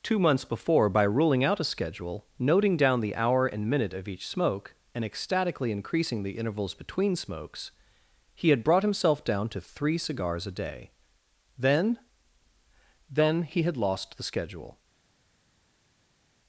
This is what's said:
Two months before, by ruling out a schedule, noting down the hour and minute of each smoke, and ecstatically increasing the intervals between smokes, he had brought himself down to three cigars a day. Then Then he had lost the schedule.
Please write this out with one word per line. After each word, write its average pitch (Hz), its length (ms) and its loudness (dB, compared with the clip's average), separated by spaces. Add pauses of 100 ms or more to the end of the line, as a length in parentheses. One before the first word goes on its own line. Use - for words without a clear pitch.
Two 220 140 0
months 160 280 4
before, 120 440 2
by 104 140 4
ruling 127 400 4
out 175 160 0
a - 40 -2
schedule, 90 640 -6 (140)
noting 185 360 4
down 131 260 4
the 104 140 -2
hour 127 300 2
and 107 240 -2
minute 120 240 0
of 95 160 -8
each 95 180 -8
smoke, 120 480 -2 (200)
and 117 100 -4
ecstatically 170 680 -2
increasing 110 500 -2
the 98 160 -6
intervals 104 360 -4
between 190 420 -2
smokes, - 560 -10 (640)
he - 140 0
had 127 160 4
brought 180 180 4
himself 190 440 2
down 107 240 0
to 98 100 -6
three 151 380 -4
cigars 90 480 -4
a 95 60 -6
day. 76 400 -8 (680)
Then 156 420 2 (1120)
Then 156 300 2
he 160 220 -2
had 165 120 0
lost 98 420 -2
the 123 60 -10
schedule. 85 560 -8 (1700)